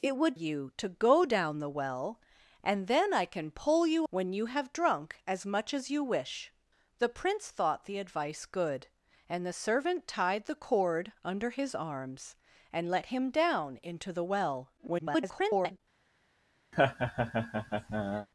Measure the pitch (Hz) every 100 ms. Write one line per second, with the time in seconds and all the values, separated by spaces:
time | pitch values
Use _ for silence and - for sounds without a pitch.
0 | 269 269 320 165 160 147 135 - 202 175
1 | 226 302 339 214 160 151 147 143 135 127
2 | 156 233 _ - - - - 202 185 262
3 | 403 262 180 185 156 - - 320 339 320
4 | 311 185 185 196 233 269 262 - 339 160
5 | 156 - - 190 196 202 220 285 254 294
6 | 269 170 127 - - _ _ _ _ _
7 | 240 - 370 415 - - 165 147 - 196
8 | 185 160 147 156 - 190 165 135 - _
9 | _ _ _ 180 180 - - 240 302 359
10 | - - 180 208 214 302 - 220 180 165
11 | 196 - 170 196 240 262 277 - 160 139
12 | 131 135 - - _ - _ 165 175 180
13 | - 254 262 302 330 233 147 123 170 170
14 | 196 175 175 196 170 131 131 _ - 170
15 | 160 311 - - 403 285 165 190 _ _
16 | _ _ _ _ _ _ _ - 135 -
17 | 123 - 117 113 117 107 107 107 - 107
18 | 101 104 104